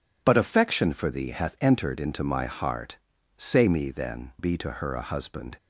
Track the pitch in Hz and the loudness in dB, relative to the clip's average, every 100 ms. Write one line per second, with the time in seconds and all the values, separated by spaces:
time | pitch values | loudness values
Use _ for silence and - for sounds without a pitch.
0 | _ _ - 120 - 226 226 - 85 69 | _ _ 4 4 4 2 2 2 0 0
1 | 78 65 65 60 80 _ 135 127 73 65 | -4 -4 -6 -4 -6 _ 4 4 2 -4
2 | 73 - 71 67 64 - 69 60 57 - | -6 -4 -2 -2 -4 -4 -4 -4 -10 -18
3 | _ _ _ - - 135 113 80 69 67 | _ _ _ -12 0 4 4 2 -2 -6
4 | 62 58 64 - 87 85 76 - 71 62 | -6 -6 -12 -6 -2 -2 -4 -6 -6 -6
5 | - 73 - - 62 - | -6 -8 -8 -10 -12 -14